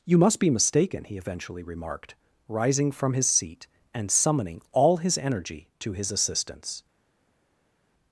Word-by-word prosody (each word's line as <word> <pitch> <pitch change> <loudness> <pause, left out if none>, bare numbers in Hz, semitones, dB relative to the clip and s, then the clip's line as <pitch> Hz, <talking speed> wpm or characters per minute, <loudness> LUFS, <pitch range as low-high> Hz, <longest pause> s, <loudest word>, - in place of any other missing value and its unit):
"You 175 0 +4
must 190 +6 +5
be 185 - +3
mistaken," 150 - +2
he 105 - -12
eventually 90 -2 -10
remarked, 85 -1 -12 0.3
rising 135 +6 0
from 135 -1 -3
his 130 0 +2
seat 85 -8 +1 0.3
and 110 -5 -7
summoning 105 - +2
all 180 - +5
his 180 +1 0
energy 90 - -6
to - - -8
his 100 0 -5
assistance. 100 -2 -2
120 Hz, 140 wpm, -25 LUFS, 95-150 Hz, 0.3 s, must